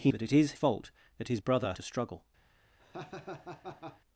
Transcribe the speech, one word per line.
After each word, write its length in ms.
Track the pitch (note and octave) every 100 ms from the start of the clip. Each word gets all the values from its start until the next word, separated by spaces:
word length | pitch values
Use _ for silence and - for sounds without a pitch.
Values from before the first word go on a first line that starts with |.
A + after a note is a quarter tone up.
He 100 | C#3
that 140 | -
it 100 | A2+
is 220 | C#3 D3
fault 380 | - D3 G#2 - _ - _
that 120 | A2+
his 100 | A#2
brother 380 | - B2+ G#2
to 80 | F2+
struggle. 460 | - - A#2+ E2+ _ _ _ _ _ _ _ - - B3 - - - D#3+ F#3 - D#3+ - _